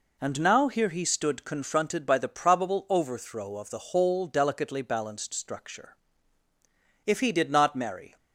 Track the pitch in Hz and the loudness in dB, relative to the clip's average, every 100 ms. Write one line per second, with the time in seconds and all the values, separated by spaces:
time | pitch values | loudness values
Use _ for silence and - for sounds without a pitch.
0 | _ _ 139 139 170 233 285 226 214 170 | _ _ -6 0 4 4 4 0 -2 -2
1 | 170 - 151 135 - 147 135 156 156 170 | -2 0 0 -2 -6 -8 -2 -2 0 -6
2 | 139 131 127 - 175 180 185 196 - 185 | 2 2 0 0 4 4 2 -4 0 0
3 | 139 120 - 113 101 101 104 113 - 180 | 0 -6 -8 -10 -8 -10 -8 -10 -2 2
4 | 180 185 180 139 143 - 151 139 123 113 | 4 2 0 2 2 0 -4 -4 -2 -2
5 | 107 107 - - - 104 - - - _ | -4 -8 -8 -8 -8 -12 -12 -18 -18 _
6 | _ _ _ _ _ _ _ _ _ _ | _ _ _ _ _ _ _ _ _ _
7 | - 208 254 170 143 147 147 127 117 92 | -2 0 2 0 4 4 4 2 -4 -6
8 | 78 _ _ | -14 _ _